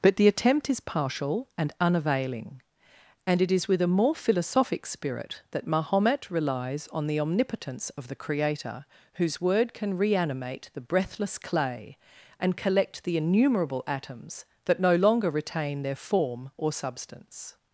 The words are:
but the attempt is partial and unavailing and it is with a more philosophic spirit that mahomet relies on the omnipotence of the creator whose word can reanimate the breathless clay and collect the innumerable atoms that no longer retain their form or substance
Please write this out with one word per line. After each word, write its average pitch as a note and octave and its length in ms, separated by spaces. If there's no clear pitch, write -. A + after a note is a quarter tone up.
but F#3+ 140
the G#3 120
attempt B3+ 420
is C4 100
partial D3 760
and D3+ 220
unavailing C3+ 800
and F3+ 140
it F3+ 100
is F#3 160
with F3+ 160
a F3 100
more A#3+ 220
philosophic - 720
spirit - 640
that - 160
mahomet G3 640
relies C#3+ 560
on D3+ 180
the D3+ 140
omnipotence D3+ 720
of B2 160
the C3 80
creator D3 720
whose E3+ 220
word G3+ 360
can G3+ 200
reanimate E3 800
the C3+ 80
breathless F#3 560
clay C3 640
and F3+ 180
collect - 460
the F3 120
innumerable F3 680
atoms C3+ 600
that - 160
no F3+ 160
longer G#3 340
retain C#3+ 520
their C#3 140
form C3+ 600
or D#3 160
substance - 880